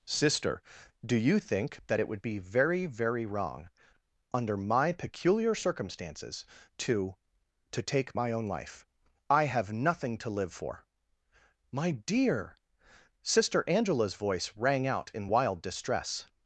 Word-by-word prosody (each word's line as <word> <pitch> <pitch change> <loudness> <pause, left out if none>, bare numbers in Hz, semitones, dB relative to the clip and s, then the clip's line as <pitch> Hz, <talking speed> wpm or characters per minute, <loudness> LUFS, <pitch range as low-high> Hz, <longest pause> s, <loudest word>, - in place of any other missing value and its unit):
"Sister, - - +2 0.4
do 125 - +2
you 135 - +5
think 150 -7 -3
that 110 -1 +2
it 110 - +2
would 110 -2 -7
be 110 -2 -4
very, 135 - +2
very 115 -5 -1
wrong, 100 -5 -5 0.6
under 115 -4 0
my 110 - +3
peculiar 215 +6 +2
circumstances, 170 - -5 0.3
to 95 -1 0 0.6
to - - -2
take 135 -2 -1
my 120 -1 0
own 115 -1 -2
life? 95 - -7 0.4
I 150 +2 +7
have 115 -6 -1
nothing 135 -1 0
to 115 - -6
live 100 -5 -3
for." - - -9 0.9
"My 165 +7 0
dear!" 215 - +1 0.7
Sister 225 -1 +4
Angela's 165 - +3
voice 100 -4 -2
rang 130 +4 +2
out 130 -3 -2
in 100 -2 -7
wild 95 -5 +3
distress. - - -3
120 Hz, 135 wpm, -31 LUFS, 105-160 Hz, 0.9 s, I